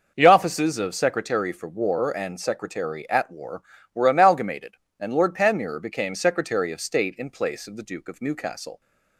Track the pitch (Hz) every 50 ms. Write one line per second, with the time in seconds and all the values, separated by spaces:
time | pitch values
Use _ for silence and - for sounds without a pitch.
0 | _ _ _ - 143 170 196 185 - 165 - - 151 160 151 117 101 92 87 -
1 | 147 131 - 117 104 - 127 107 98 90 87 - - 82 82 107 113 101 87 82
2 | 120 143 - 95 98 92 90 90 - 123 110 - - 92 - 104 90 78 78 78
3 | - - - 131 - - 87 78 69 58 - - _ _ - - - _ _ 117
4 | 123 127 135 160 185 196 180 135 117 95 80 71 - - _ _ _ _ _ _
5 | 101 107 123 151 180 180 180 - 196 220 220 165 107 82 73 78 87 110 - -
6 | 104 95 95 - - 175 175 - 165 - 120 101 90 85 80 - - - - 139
7 | 104 95 92 - 127 139 - - 107 - - - - 107 101 113 113 - 95 82
8 | _ - 90 _ 120 139 151 151 - 82 62 - - - - _ _ _ _ _
9 | _ _ _